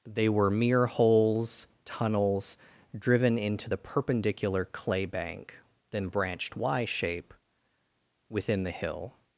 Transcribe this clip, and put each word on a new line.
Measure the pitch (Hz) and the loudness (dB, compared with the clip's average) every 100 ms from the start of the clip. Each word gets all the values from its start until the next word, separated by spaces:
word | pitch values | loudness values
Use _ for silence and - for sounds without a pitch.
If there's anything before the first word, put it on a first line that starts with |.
They | - 107 110 | -6 0 2
were | 104 101 | 4 4
mere | 101 120 127 120 | 4 2 4 2
holes, | - 113 110 110 110 113 - - _ | 4 6 6 6 2 -2 -4 -8 _
tunnels, | - - 113 107 101 98 - - - - _ 104 | -16 -4 0 2 0 0 -4 -10 -16 -20 _ -4
driven | 127 123 123 117 | 4 4 4 2
into | 104 104 - | -2 -4 -2
the | 101 | -4
perpendicular | - - 135 123 104 98 101 95 | -2 -4 0 0 0 -2 -2 -2
clay | 90 - - 95 | -4 -6 -2 -2
bank, | 95 92 85 90 - - _ _ _ | -2 -6 -8 -10 -16 -20 _ _ _
then | 104 95 | -6 -2
branched | 101 92 87 - | -2 -2 -4 -8
Y | 113 123 139 | -6 -2 -2
shape, | 113 - 87 85 - - _ _ _ _ _ _ _ _ _ | -4 -4 -4 -6 -10 -20 _ _ _ _ _ _ _ _ _
within | 107 - 101 | -4 0 0
the | 92 | 0
hill. | - 82 80 85 _ _ | -4 -6 -6 -10 _ _